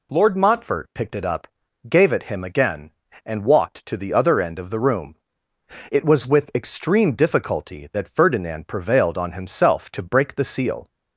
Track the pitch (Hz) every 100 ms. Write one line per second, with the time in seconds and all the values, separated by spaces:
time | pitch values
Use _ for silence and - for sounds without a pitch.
0 | _ 143 214 190 196 226 - 87 - -
1 | 113 104 90 80 - _ _ _ 117 170
2 | 190 107 - 98 92 139 123 76 78 _
3 | _ - - 110 104 147 82 - - 101
4 | 95 107 143 127 85 82 92 110 131 104
5 | 73 - _ _ _ _ _ - - 139
6 | 147 151 127 143 - 127 - - - 208
7 | 202 110 165 143 - 85 - 76 73 104
8 | - - 175 117 87 80 80 101 87 127
9 | 90 85 87 87 92 - 170 80 - -
10 | 90 127 143 - 135 - 123 62 - _
11 | _